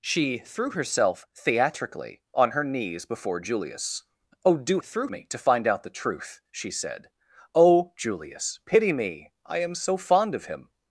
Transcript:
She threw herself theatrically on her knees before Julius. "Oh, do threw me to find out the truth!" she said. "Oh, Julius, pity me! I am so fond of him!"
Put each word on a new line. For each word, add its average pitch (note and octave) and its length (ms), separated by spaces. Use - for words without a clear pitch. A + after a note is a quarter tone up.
She C3+ 380
threw - 320
herself A#2 640
theatrically A#2+ 880
on A#2+ 180
her D3 120
knees A#2 420
before G2 340
Julius. F#2 640
"Oh, F3 140
do D3+ 220
threw A#3 320
me F#2 200
to B2 80
find A#2+ 300
out G2+ 160
the F#2 80
truth!" - 580
she - 220
said. - 380
"Oh, F3 420
Julius, D#2+ 720
pity G#3+ 260
me! G2 400
I E3+ 140
am F3 160
so F#3+ 220
fond F#3 360
of G#2 120
him!" D2+ 260